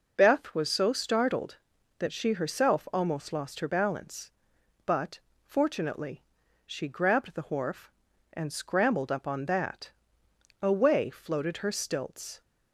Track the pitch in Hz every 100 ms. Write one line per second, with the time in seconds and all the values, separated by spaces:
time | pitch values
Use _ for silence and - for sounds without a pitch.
0 | _ - 196 285 - 160 151 - 196 262
1 | - 226 247 151 - - _ _ _ _
2 | 185 - 226 202 160 - 262 165 - 185
3 | 175 143 - 156 139 - 151 175 208 156
4 | - - - _ _ _ _ _ - 156
5 | 147 - _ _ _ 277 302 - 156 -
6 | 147 - _ _ _ _ _ - 151 -
7 | 185 240 214 170 - 147 131 - - _
8 | _ _ _ - 156 - - 180 240 185
9 | 135 135 - 139 143 185 131 - - _
10 | _ _ _ _ _ _ 196 196 269 202
11 | 110 - - 151 151 170 202 - - 151
12 | 123 - - - _ _ _